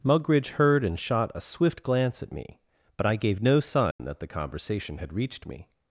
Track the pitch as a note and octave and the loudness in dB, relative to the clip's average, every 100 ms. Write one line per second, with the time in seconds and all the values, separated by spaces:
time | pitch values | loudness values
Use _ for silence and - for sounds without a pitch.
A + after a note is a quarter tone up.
0 | C3 D#3+ D3+ D3+ C3 - D3 C#3+ G#2+ E2+ | 4 2 4 2 2 2 4 4 2 -4
1 | - A#2 A2+ - - - E3+ - - B2+ | -2 -2 -2 -4 -8 0 0 0 -2 0
2 | B2+ - - D2 - - _ _ _ - | 0 -4 -10 -10 -12 -18 _ _ _ -2
3 | G#2 A2 A2 G2 A#2+ D3 - D3 G#2 - | 0 2 0 2 4 4 4 0 0 -2
4 | B1+ C#2+ D#2 D#2 D2 D2+ - G#2 - D#2 | -8 -8 -8 -6 -6 -6 -6 -6 -6 -10
5 | C#2+ F2 B2+ - - C2 - _ _ | -8 -4 -6 -8 -14 -14 -18 _ _